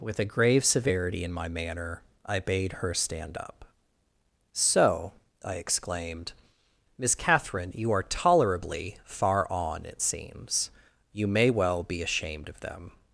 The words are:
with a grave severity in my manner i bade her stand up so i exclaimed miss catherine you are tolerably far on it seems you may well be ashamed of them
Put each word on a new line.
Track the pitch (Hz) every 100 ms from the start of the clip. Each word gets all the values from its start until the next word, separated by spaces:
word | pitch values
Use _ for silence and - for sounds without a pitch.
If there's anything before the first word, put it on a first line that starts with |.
with | 110 107
a |
grave | 104 - 117 135
severity | - 135 120 92 90 90
in | 87
my | 87 85
manner | 82 82 85 85 85 _ _
i | - 101
bade | - 95 95 -
her | 90
stand | 85 - 80 80
up | 78 - _ - _ _ _ _ _ _ _ _
so | - - 185 127 80 90 - _ _
i | 95
exclaimed | 92 - - - 87 85 82 85 - _ _ _ _ _ -
miss | 127
catherine | - - 160 - 95 90
you | - 113
are | 98
tolerably | - - 180 175 110 90 78 76 90 -
far | - - 98 98 -
on | 90 82 80 82
it | -
seems | - 82 78 - - - - - _ _ _
you | 104 104
may | 104 123
well | 113 90 87
be | 87 87
ashamed | 85 - 80 78 76
of | 76
them | - 82 87 - _